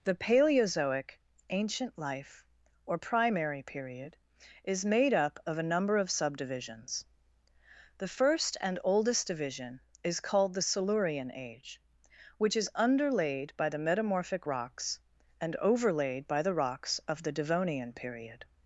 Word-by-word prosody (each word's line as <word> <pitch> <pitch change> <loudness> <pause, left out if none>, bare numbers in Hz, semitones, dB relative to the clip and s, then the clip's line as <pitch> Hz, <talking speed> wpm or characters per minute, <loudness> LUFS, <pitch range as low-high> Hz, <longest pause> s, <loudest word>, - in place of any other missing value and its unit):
The 190 -2 +1
Paleozoic 205 - +3 0.3
(ancient 215 +6 -2
life) 140 -4 -8 0.4
or - - -1
Primary 170 - +1
period 135 +1 -11 0.5
is 190 +1 -2
made 235 +4 +5
up 150 0 +2
of 165 -1 -3
a 165 0 -2
number 200 +5 +3
of 195 -2 +1
subdivisions. 130 - -3 0.9
The 190 - -5
first 285 - +3
and 185 -2 -2
oldest 215 +4 +3
division 130 -7 -6 0.2
is 170 0 -1
called 195 -2 +2
the 190 - -3
"Silurian" 185 -9 +1
age, 120 -3 -13 0.6
which 215 0 +3
is 215 -4 +1
underlaid 220 - +2
by 155 - +1
the 150 0 -4
metamorphic 185 -1 0
rocks 125 -4 -3 0.4
and 165 0 -3
overlaid 160 - +2
by 150 0 +1
the 195 - +1
rocks 130 -5 -1
of 160 +1 -4
the 155 - -2
Devonian 155 -4 -1
period. 120 -1 -11
165 Hz, 130 wpm, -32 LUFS, 140-205 Hz, 0.9 s, made